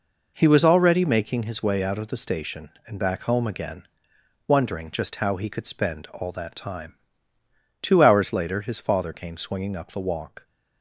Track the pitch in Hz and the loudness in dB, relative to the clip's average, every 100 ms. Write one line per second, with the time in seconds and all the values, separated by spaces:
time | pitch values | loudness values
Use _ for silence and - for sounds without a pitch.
0 | _ _ _ - 160 147 160 180 175 175 | _ _ _ 2 6 6 6 6 4 2
1 | 170 113 104 123 110 107 107 98 95 101 | 2 0 0 -4 -4 -4 -2 0 -2 -4
2 | 107 123 - 85 76 78 78 _ - 101 | -6 -6 -4 -4 -6 -12 -16 _ -14 -4
3 | 95 92 - 120 117 92 80 80 _ _ | -4 -2 -2 -2 -2 -6 -10 -12 _ _
4 | _ _ _ _ - 143 120 82 80 - | _ _ _ _ 2 2 2 -6 -8 -6
5 | 98 - 101 95 104 - - - 98 78 | -6 -2 -4 -2 -6 -6 -8 -4 -4 -4
6 | - 95 90 90 85 - 101 90 80 _ | -14 -8 -8 -8 -12 -12 -12 -12 -14 _
7 | _ _ _ _ _ _ _ _ - 185 | _ _ _ _ _ _ _ _ 4 8
8 | 139 101 95 101 85 98 104 117 - 98 | 8 8 2 -2 -2 -6 -6 -6 0 -2
9 | 87 - 87 82 - 98 98 92 82 101 | -2 -10 -12 -12 -8 -6 -6 -8 -10 -8
10 | 92 82 78 - _ _ _ _ | -6 -6 -8 -18 _ _ _ _